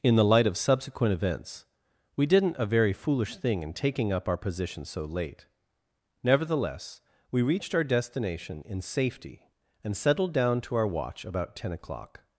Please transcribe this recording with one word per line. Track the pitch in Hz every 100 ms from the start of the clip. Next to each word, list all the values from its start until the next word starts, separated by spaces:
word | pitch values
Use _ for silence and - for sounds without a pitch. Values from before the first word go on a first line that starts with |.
In | 131
the | 113
light | 104 113 113
of | 92
subsequent | - 131 - - 113
events, | 90 95 67 - - _ _ _ _ _
we | -
didn't | 147 190 190 -
a |
very | 107 113 107
foolish | 92 - 139 107 -
thing | 127 98
in | 78
taking | - 143 135 107
up | 92 -
our | 87
position | 101 87 87 - 71
so | -
late; | 78 85 78 - _ _ _ _ _ _ _ _
nevertheless, | 123 139 160 156 90 67 - - _ _ _
we | 127
reached | 123 185 - 180
our |
destination | 147 123 - 135 104 82 - 78
in | - 95
safety, | - - 131 - 69 60 _ _ _ _
and | 107 104
settled | 147 147 185
down | 143 123 120
to | - 120
our | 107
watch | 82 64 - -
about | 90 85
ten | - 95
o'clock. | 82 - 60 - - _